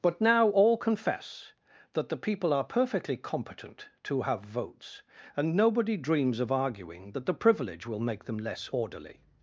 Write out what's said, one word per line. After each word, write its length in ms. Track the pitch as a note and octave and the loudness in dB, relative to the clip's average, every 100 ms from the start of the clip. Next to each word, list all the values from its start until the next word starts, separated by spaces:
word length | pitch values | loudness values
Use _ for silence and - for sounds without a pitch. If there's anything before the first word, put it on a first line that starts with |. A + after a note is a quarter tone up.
But 180 | F3 E3 | 0 4
now 300 | A3 A#3 A3 | 4 6 6
all 280 | G3+ A3 A3+ | 6 6 4
confess 720 | - A3 - G#2+ - - - _ _ - _ | 0 0 -2 -4 -8 -18 -20 _ _ -20 _
that 160 | - - | -4 -2
the 80 | C3+ | -4
people 360 | G#3 G3+ E3+ | -2 -2 0
are 100 | C#3 | 0
perfectly 540 | C3 A#3 B3+ G3 - B2+ | 0 0 0 0 -2 -6
competent 720 | - - - - - - - _ | -4 -6 -6 -12 -14 -16 -20 _
to 200 | - C3+ | -4 -4
have 180 | C3+ A2+ | -2 -4
votes, 640 | G#2 A#2 G#2 - - - _ - - | -4 -6 -6 -10 -20 -20 _ -20 -10
and 200 | - D#3+ | -4 0
nobody 400 | E3+ A3+ A3 G#3+ | 4 4 4 0
dreams 440 | G3+ C3+ D#3 C3 A2+ | -2 2 2 4 0
of 120 | A#2 | 0
arguing 600 | C3 C3+ G2+ E2 E2+ G2+ | 0 0 -4 -12 -12 -10
that 160 | B2+ B2+ | -6 -4
the 60 | |
privilege 520 | F3 A3+ F#3 A2 E2 | 2 4 4 -2 -8
will 140 | A#2 G#2+ | -6 -4
make 260 | A#2 G#2+ | -4 -4
them 140 | - G#2+ | -6 -6
less 320 | A2 - - | -6 -8 -4
orderly. 520 | B2+ G#2+ E2 D2+ - _ _ | -4 -4 -8 -14 -18 _ _